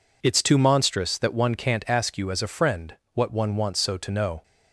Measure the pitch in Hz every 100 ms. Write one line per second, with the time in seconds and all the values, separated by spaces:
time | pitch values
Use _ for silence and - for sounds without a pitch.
0 | _ _ 180 - - 143 135 139 - -
1 | 90 - 113 113 120 117 - 113 - 120
2 | - - 95 92 104 - 160 90 80 -
3 | _ - 120 110 107 104 104 90 - 92
4 | - 101 101 82 _ _ _